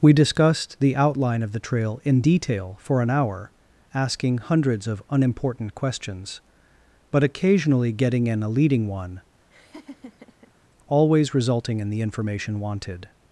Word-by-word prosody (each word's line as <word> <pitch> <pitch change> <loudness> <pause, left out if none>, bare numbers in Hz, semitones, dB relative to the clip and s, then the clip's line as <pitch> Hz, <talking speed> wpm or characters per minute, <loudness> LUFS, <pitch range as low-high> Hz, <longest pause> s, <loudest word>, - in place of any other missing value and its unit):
We 150 -2 +10
discussed 155 +1 +3
the 135 -2 +3
outline 135 -5 +1
of 110 - -6
the 115 - -5
trail 110 0 -4
in 135 -3 +3
detail 125 - 0
for 135 -3 0
an 120 - 0
hour, 115 -8 -2 0.4
asking 130 -1 -1
hundreds 120 -4 0
of 105 -2 -6
unimportant 125 -4 -1
questions, 100 -7 -7 0.7
but 145 -1 +4
occasionally 145 -6 +2
getting 120 +1 0
in 110 -2 -1
a 105 - -3
leading 130 -2 +2
one, 95 -2 -9 1.7
always 150 0 +4
resulting 120 -4 0
in 105 - -5
the 105 +1 -4
information 105 -1 -5
wanted. 100 -1 -9
120 Hz, 135 wpm, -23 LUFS, 105-140 Hz, 1.7 s, We